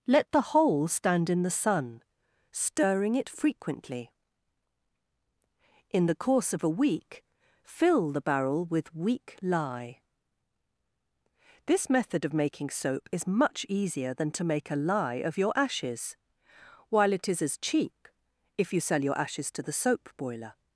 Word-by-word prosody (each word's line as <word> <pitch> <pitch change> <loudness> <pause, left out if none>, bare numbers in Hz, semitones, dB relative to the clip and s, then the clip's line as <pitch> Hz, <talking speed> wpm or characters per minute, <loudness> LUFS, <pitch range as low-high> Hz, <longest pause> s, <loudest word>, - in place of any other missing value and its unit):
Let 290 +4 +5
the 295 -4 +3
whole 300 - +5
stand 175 0 +2
in 180 0 +2
the 180 -1 0
sun, 140 - 0 0.5
stirring 200 -5 +2
it 260 -1 -1
frequently. 140 - -4 1.8
In 180 -4 +3
the 165 -2 +1
course 255 -1 +2
of 175 - -4
a 160 -1 +1
week, 400 - -1 0.4
fill 325 - +3
the 145 -1 -4
barrel 140 +3 0
with 165 -1 -3
weak 225 - -3
lye. 130 -9 -3 1.7
This 370 +5 +3
method 240 - +1
of 155 - -4
making 145 -2 -2
soap 135 0 -3
is 175 -3 -4
much 240 +11 +2
easier 165 -10 -2
than 155 +1 -2
to 175 - -4
make 150 -3 -2
a - - -1
lye 155 -3 0
of 165 +1 -4
your 195 +3 +2
ashes, 190 - -1 0.7
while 205 -2 +5
it 190 +1 -3
is 180 -3 +1
as 150 -4 -1
cheap, 315 0 -2 0.5
if 200 -2 -1
you 175 - +3
sell 150 -2 +1
your 140 0 0
ashes 150 -3 -3
to - - -7
the 150 - -8
soap 250 +9 +1
boiler. 115 -5 -9
170 Hz, 150 wpm, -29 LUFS, 145-215 Hz, 1.8 s, Let